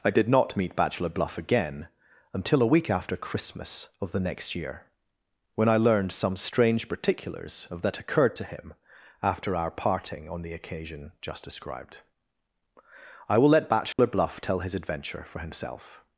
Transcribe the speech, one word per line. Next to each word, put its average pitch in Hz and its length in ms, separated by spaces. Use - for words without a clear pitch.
I 110 60
did 101 180
not 131 300
meet 90 180
Bachelor 85 340
Bluff 82 280
again 82 500
until 123 300
a 113 80
week 165 180
after 92 260
Christmas - 720
of 98 120
the 104 60
next - 360
year, 76 300
when 110 160
I 110 80
learned 110 340
some 95 240
strange 113 540
particulars - 800
of 90 140
that 101 160
occurred - 380
to 101 80
him - 300
after 95 360
our 82 140
parting 82 580
on 85 140
the 85 100
occasion 80 580
just - 220
described. - 580
I 107 100
will 143 100
let 151 200
Bachelor 113 380
Bluff 92 320
tell 92 220
his 92 140
adventure 80 500
for - 160
himself. - 600